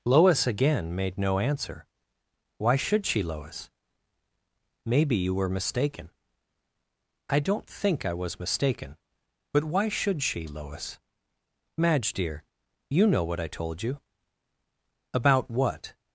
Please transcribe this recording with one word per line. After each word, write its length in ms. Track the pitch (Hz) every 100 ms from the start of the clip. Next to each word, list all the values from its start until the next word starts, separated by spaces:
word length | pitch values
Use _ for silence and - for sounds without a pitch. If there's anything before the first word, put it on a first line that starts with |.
Lois 440 | - 139 185 151 127
again 480 | 107 139 131 82
made 220 | 90 95 92
no 200 | 98 95
answer. 480 | 120 147 - 76 - _ _ _ _ _ _ _
"Why 180 | 110
should 300 | 135 - 214
she, 160 | 196 113
Lois?" 480 | 85 78 71 - - _ _ _ _ _ _ _ _ _ _ _
"Maybe 320 | 113 123 156
you 200 | 110 92
were 140 | 95 92
mistaken." 600 | 95 - 127 143 - 80 _ _ _ _ _ _ _ _ _ _ _ -
"I 100 | 147
don't 280 | 147 196 -
think 360 | - 202 170
I 100 | 92
was 260 | 87 90 -
mistaken. 580 | 90 - 139 - 73 76 _ _ _ _ _
But 100 | 147
why 260 | 156 175 220
should 340 | - 208 165
she, 240 | - - 80
Lois?" 520 | 73 73 73 - - _ _ _ _ _ _ _ -
"Madge, 360 | 170 151 -
dear, 300 | - 85 76 _ _ _ _ _
you 160 | 151
know 180 | 214 117
what 160 | 85 85
I 80 | 82
told 360 | - 82 85
you." 180 | 110 143 _ _ _ _ _ _ _ _ _ _ _
"About 380 | 123 131 135 -
what?" 420 | 117 127 - - _ _